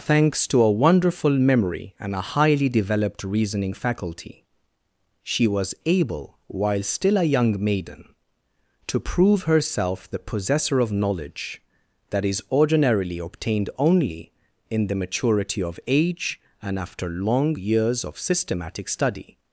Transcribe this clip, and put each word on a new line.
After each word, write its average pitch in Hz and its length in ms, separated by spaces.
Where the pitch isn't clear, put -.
Thanks 151 440
to 131 160
a 107 80
wonderful 170 580
memory 120 680
and 98 160
a 95 60
highly 147 480
developed 107 540
reasoning 101 520
faculty, - 720
she - 260
was 98 280
able, 120 640
while 101 340
still 196 360
a 170 140
young 113 320
maiden, 101 420
to 123 120
prove 196 440
herself 113 680
the - 80
possessor 131 600
of 113 120
knowledge 101 680
that 101 160
is 98 160
ordinarily 127 680
obtained 104 580
only 135 540
in 110 160
the 101 80
maturity 101 680
of 85 240
age 165 540
and 98 160
after 90 280
long 113 520
years 110 480
of - 120
systematic 92 680
study. - 520